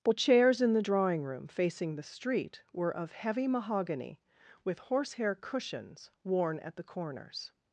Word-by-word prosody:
The 225 Hz, -1 st, +5 dB
chairs 250 Hz, +1 st, +7 dB
in 235 Hz, -2 st, +6 dB
the 220 Hz, -, +5 dB
drawing 190 Hz, -7 st, +2 dB
room 135 Hz, +3 st, -8 dB
facing 175 Hz, -2 st, -2 dB
the 150 Hz, -, -10 dB
street 255 Hz, -2 st, -3 dB
were 175 Hz, -1 st, -2 dB
of 170 Hz, -1 st, -6 dB
heavy 255 Hz, +4 st, -2 dB
mahogany 200 Hz, -, -2 dB, 0.4 s
with 185 Hz, -3 st, -3 dB
horsehair 245 Hz, -6 st, -1 dB
cushions 260 Hz, +6 st, -8 dB
worn 180 Hz, -5 st, 0 dB
at 160 Hz, +2 st, -12 dB
the 170 Hz, -, -10 dB
corners. 165 Hz, -7 st, -8 dB
190 Hz, 155 wpm, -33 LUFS, 170-240 Hz, 0.4 s, chairs